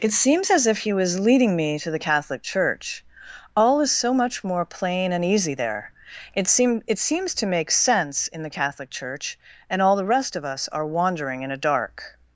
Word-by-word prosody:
It 220 -1 +1
seems 305 - +4
as 355 - +5
if 220 -1 +2
He 210 - -2
was 185 -1 0
leading 235 -1 +4
me 155 -2 -1
to 165 +2 -6
the 160 - -3
Catholic 150 -5 -1
Church; - - -3 0.5
all 245 +7 +5
is 285 - +3
so 245 +1 +2
much 245 -2 -1
more 180 -3 -2
plain 185 -1 -3
and 175 0 -1
easy 180 -4 +1
there 110 -5 -5 0.4
it 195 -1 -2
seem 240 +1 +4
it 220 - 0
seems 335 - -1
to 220 - -1
make 170 -5 -1
sense 180 - +3
in 165 - -13
the 155 - -8
Catholic 140 -2 -5
Church; 135 +2 -8 0.3
and 185 - -2
all 190 +1 +5
the 200 - -2
rest 255 +7 0
of - - -6
us 135 -1 -5
are 155 +1 -4
wandering 155 -6 -2
in 135 - -7
a 135 - -5
dark. 145 - -3
185 Hz, 210 wpm, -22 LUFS, 150-225 Hz, 0.5 s, as